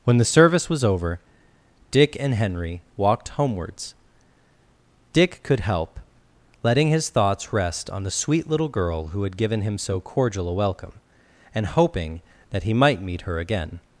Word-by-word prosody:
When 120 0 +5
the 120 - +5
service 165 +6 +6
was 160 -6 -1
over 85 -5 0 0.7
Dick 145 +2 +5
and 140 -2 -1
Henry 90 -6 -3 0.2
walked 105 +3 +1
homewards. 120 - -4 1.2
Dick 175 +2 +4
could 140 -3 +1
help 80 -1 -3 0.6
letting 140 +7 +4
his 155 0 +2
thoughts 100 -6 0
rest 90 -6 -2
on 95 - -8
the 95 - -5
sweet 160 - 0
little 155 0 0
girl 85 - -3
who 100 +5 -5
had 95 -2 -6
given 110 0 -1
him 105 0 -3
so 95 0 -3
cordial 100 -3 -2
a 85 - -4
welcome, 95 0 -3 0.6
and 110 -1 -2
hoping 95 - 0 0.3
that - - -4
he 110 - -1
might 140 +1 +5
meet 90 -2 -7
her 90 -3 -6
again. 85 -1 -5
105 Hz, 165 wpm, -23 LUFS, 90-140 Hz, 1.2 s, service